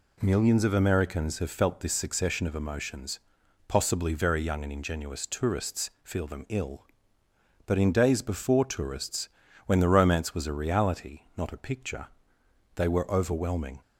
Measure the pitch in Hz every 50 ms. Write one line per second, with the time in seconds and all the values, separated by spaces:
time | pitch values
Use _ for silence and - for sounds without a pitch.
0 | _ _ _ _ - 98 95 104 110 117 113 110 104 107 98 98 95 98 95 95
1 | 92 - - 87 78 78 76 - 82 73 - - 101 90 - - - 87 - -
2 | - 78 - - 92 87 - - 92 80 76 78 76 76 73 71 - - - 69
3 | 65 65 - - _ _ _ _ _ _ _ _ _ - - 104 - - 95 87
4 | 85 82 80 76 92 87 82 80 78 80 76 73 73 73 71 71 71 - 82 78
5 | 73 71 69 - - _ - - 127 120 92 69 - - - - - - _ _
6 | _ - - 90 78 - - 69 65 _ 107 104 85 67 69 - _ _ _ _
7 | _ _ _ _ _ _ _ _ _ _ _ _ _ - 101 95 98 98 85 113
8 | 120 131 131 113 - - 95 - - - 131 131 135 131 - - 73 67 67 -
9 | - - - - - - _ _ _ _ _ - _ - 98 92 87 87 92 98
10 | 92 90 85 82 78 - - 85 76 78 73 73 76 80 87 104 107 95 87 -
11 | - 73 73 76 _ _ _ - 85 - - - - - 131 127 - - - -
12 | - - - _ _ _ _ _ _ _ _ _ _ _ _ - 87 87 85 90
13 | 85 - 98 95 92 - 87 80 87 87 87 85 73 67 67 69 _ _ _